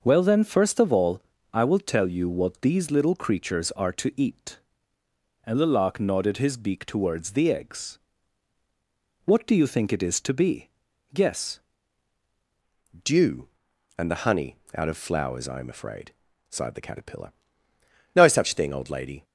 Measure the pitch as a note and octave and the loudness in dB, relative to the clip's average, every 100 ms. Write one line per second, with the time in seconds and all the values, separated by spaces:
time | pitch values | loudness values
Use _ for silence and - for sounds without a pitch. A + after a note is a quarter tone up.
0 | A#2+ D#3 F#3 G#3 G#3+ - G#3 - G#3+ G2+ | 6 4 6 4 4 2 2 2 4 4
1 | F2 F#2+ _ _ _ A2 A#2+ F#3+ - A#2 | 2 -2 _ _ _ 0 2 2 0 0
2 | F#2 F2 F2+ F2 F2+ - B2+ F#3 E3 C#3+ | 0 0 -2 0 -2 0 0 0 0 0
3 | D3 F3+ - G2 - F2 E2+ - F#2 - | 0 -2 -2 -2 -2 -4 -4 -4 -4 -2
4 | C3 - C3+ - - - _ _ _ _ | -6 -2 -2 -4 -20 -20 _ _ _ _
5 | _ _ _ _ - A#2+ D#3+ B2 F#2+ - | _ _ _ _ -4 -2 2 2 0 0
6 | G2 F#2+ G2+ G2 C#3 B2+ G#2 F#2 - A2 | 0 0 0 0 -4 -2 -6 -6 -6 -2
7 | F#2 E2 E2 C#3 D#3+ G#2+ - - - - | -2 -2 -4 -2 0 -2 -6 -16 -16 -18
8 | _ _ _ _ _ _ _ _ _ _ | _ _ _ _ _ _ _ _ _ _
9 | _ _ - G#3+ - G3+ C#3+ - G#2 G2+ | _ _ 2 2 4 2 4 0 -2 -2
10 | F2+ - - C3+ F3+ A#1+ - _ _ _ | -2 -2 -4 0 0 -2 -10 _ _ _
11 | _ C#3+ G3 - - - _ _ _ _ | _ -2 -2 -2 -10 -12 _ _ _ _
12 | _ _ _ _ _ _ _ _ _ F2 | _ _ _ _ _ _ _ _ _ -10
13 | - E3 C#3 B1+ - _ _ _ _ - | 0 2 2 0 -14 _ _ _ _ -6
14 | E2+ E2 A#2+ F#2+ C2+ - - - D#2+ D#2+ | -4 -2 0 0 -4 -12 -14 -6 -6 -6
15 | - D#2+ C2+ B1 B1+ C2 B1 - G#1+ G1+ | -4 -4 -4 -6 -10 -10 -12 -12 -12 -14
16 | - _ _ _ _ - A#1 - - - | -16 _ _ _ _ -8 -8 -8 -14 -14
17 | - - G1+ _ _ _ _ _ _ _ | -14 -16 -16 _ _ _ _ _ _ _
18 | _ - E3 - - - D2 C#2 B1+ C2+ | _ 8 8 8 0 -2 -4 -4 -8 -10
19 | C2 C#2 _ | -10 -14 _